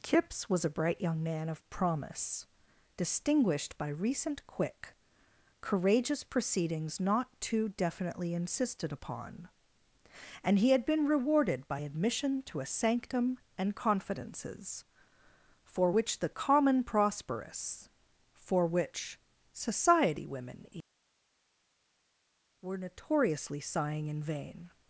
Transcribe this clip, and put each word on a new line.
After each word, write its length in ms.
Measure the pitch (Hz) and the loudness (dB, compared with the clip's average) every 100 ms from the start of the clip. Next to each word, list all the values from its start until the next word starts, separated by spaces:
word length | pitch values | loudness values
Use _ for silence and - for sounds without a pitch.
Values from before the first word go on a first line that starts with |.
Kipps 480 | - 320 339 - - | 4 2 2 -10 -2
was 160 | 180 | 0
a 40 | 156 | 0
bright 300 | 147 160 - | 0 -2 0
young 220 | 165 160 | -2 -2
man 260 | 160 160 160 | -2 -4 -4
of 180 | 160 _ | -8 _
promise, 800 | - 180 156 - - - - - _ _ _ _ - | -2 0 0 -6 -8 -8 -10 -12 _ _ _ _ -6
distinguished 800 | 175 - - 302 214 147 - - | -4 -2 2 4 4 2 -4 -6
by 100 | 147 | -6
recent 580 | 147 214 277 320 285 - | -2 -2 -2 -4 -8 -10
quick, 480 | - 165 - - _ _ _ _ _ _ _ | -2 -2 -2 -18 _ _ _ _ _ _ _
courageous 640 | - 196 185 226 247 294 | -2 2 4 4 2 -4
proceedings 760 | - - - 196 165 160 156 - | -2 -4 -2 -2 -2 -2 -6 -2
not 280 | 185 220 254 _ | 0 0 -2 _
too 300 | - 220 220 | -4 -2 -2
definitely 640 | - 170 - 175 - 175 | -2 -2 -2 -6 -4 -4
insisted 580 | 170 175 - 247 - 151 | -4 -4 -2 -4 -4 -6
upon, 560 | 147 - 117 113 - 175 _ _ _ _ _ _ - - - | -6 -8 -8 -10 -14 -18 _ _ _ _ _ _ -20 -18 -4
and 160 | - 196 | 2 4
he 120 | 240 | 6
had 140 | 262 | 4
been 200 | - 311 | 4 2
rewarded 600 | 285 294 254 302 247 131 - | 4 2 4 4 4 0 -4
by 140 | 143 | -6
admission 640 | 147 151 208 - 277 269 | -4 0 0 0 0 -2
to 180 | - 156 | -2 -6
a 40 | |
sanctum 720 | - - 226 240 - 254 247 254 _ - | -6 0 2 2 0 0 0 -2 _ -4
and 180 | 190 | -2
confidences, 1080 | - 226 196 - - - - - - - - - _ _ _ _ _ _ _ | 0 0 0 0 -6 -6 -10 -10 -10 -12 -12 -16 _ _ _ _ _ _ _
for 260 | _ - 180 | _ 2 4
which 320 | 202 226 - | 4 0 -2
the 100 | 180 | -4
common 540 | - - 285 277 262 | -2 4 6 6 4
prosperous, 1040 | 247 214 208 - - 113 - - - - - _ _ _ _ | 2 4 2 0 -6 -6 -6 -10 -10 -12 -18 _ _ _ _
for 320 | _ - 185 170 | _ 0 2 4
which 520 | 175 156 - - - _ _ _ | 2 0 -6 -10 -14 _ _ _
"society 720 | - - - - 339 208 151 - | -8 -4 2 6 6 6 2 -6
women" 400 | 135 123 - - 165 - _ _ _ _ _ _ _ _ _ _ _ _ _ _ _ _ _ | -8 -8 -14 -14 -16 -16 _ _ _ _ _ _ _ _ _ _ _ _ _ _ _ _ _
were 160 | 185 190 | -8 -6
notoriously 840 | 180 - - 302 220 151 - 143 | -8 -12 2 4 4 2 -4 -8
sighing 480 | - 170 147 151 151 | -4 -2 -2 -2 -2
in 140 | 151 | -4
vain. 480 | 151 147 139 - 175 _ | -4 -6 -8 -14 -18 _